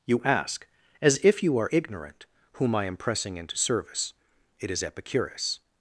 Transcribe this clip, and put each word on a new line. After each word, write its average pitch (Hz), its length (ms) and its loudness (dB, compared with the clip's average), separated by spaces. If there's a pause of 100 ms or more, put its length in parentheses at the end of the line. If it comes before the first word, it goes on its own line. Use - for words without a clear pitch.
you 120 180 2
ask, 123 440 0 (340)
as 143 220 6
if 202 200 6
you 151 140 2
are 107 140 0
ignorant 101 540 -4 (280)
whom 120 220 0
I 101 100 0
am 92 120 -6
pressing 104 400 -4
into 85 200 -10
service; - 560 -2 (460)
it 98 120 -6
is 92 120 -4
Epicurus. - 760 -4 (220)